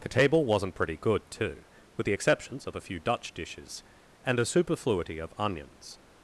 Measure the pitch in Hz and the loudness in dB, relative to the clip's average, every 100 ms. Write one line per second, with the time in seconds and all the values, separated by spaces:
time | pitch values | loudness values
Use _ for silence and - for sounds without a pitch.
0 | - - 139 160 135 104 92 - 85 80 | 0 4 6 6 4 2 2 -2 -2 0
1 | 113 98 - - 101 69 - - - - | 2 2 0 -4 -4 -4 -16 -20 -12 -6
2 | 110 98 - - - 120 - 85 - 90 | -2 0 2 0 -2 -12 -10 -10 -8 -6
3 | 95 120 - - 80 - 71 - - - | -2 -4 -4 -10 -10 -12 -14 -16 -18 -20
4 | - - - 123 117 175 170 160 135 95 | -20 -8 -2 0 4 2 2 0 0 0
5 | 82 80 80 - 104 85 67 - - - | -2 -6 -8 -4 -2 -2 -10 -18 -18 -18
6 | - - | -20 -20